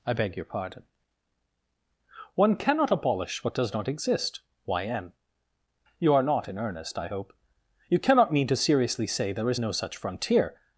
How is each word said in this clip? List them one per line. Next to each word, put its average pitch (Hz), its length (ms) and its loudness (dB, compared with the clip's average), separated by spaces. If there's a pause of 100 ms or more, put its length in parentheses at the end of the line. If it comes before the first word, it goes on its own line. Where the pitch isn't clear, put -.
I 123 80 -2
beg 107 220 -2
your - 100 -6
pardon. 95 380 -8 (1500)
One 208 200 6
cannot 294 360 2
abolish 110 520 -2
what 120 100 -2
does 117 200 0
not 107 140 -4
exist. - 540 -4 (240)
Y 92 200 -2
M. 104 280 -6 (880)
You 156 140 4
are 135 100 6
not 139 240 0
in 95 100 -8
earnest, 92 400 -6
I 85 100 -4
hope. 98 280 -8 (560)
You 175 100 2
cannot 247 340 4
mean 139 160 2
to 135 80 2
seriously 127 500 2
say 98 260 -2
there 107 160 -2
is 120 120 -2
no 110 140 -2
such - 240 -6
frontier. 104 600 0 (200)